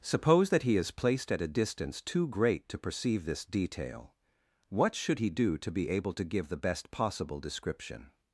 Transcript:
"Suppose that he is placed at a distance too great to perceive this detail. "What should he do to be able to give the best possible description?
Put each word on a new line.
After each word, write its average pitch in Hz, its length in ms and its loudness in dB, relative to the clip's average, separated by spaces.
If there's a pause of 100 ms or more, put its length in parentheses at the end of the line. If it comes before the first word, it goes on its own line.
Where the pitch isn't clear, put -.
"Suppose 175 460 6
that 175 140 4
he 117 160 4
is 85 140 0
placed 127 380 0
at 87 120 0
a 82 60 0
distance 76 520 -2
too 175 260 0
great 110 440 0
to - 80 -6
perceive 101 480 -2
this 76 180 -4
detail. 67 680 -4 (560)
"What 107 260 2
should - 220 -2
he 110 100 0
do 85 300 2
to - 120 -6
be 85 200 -2
able 92 240 0
to 98 100 -4
give 85 240 -2
the 82 80 -4
best 87 340 -4
possible 80 500 -4
description? - 680 -8 (240)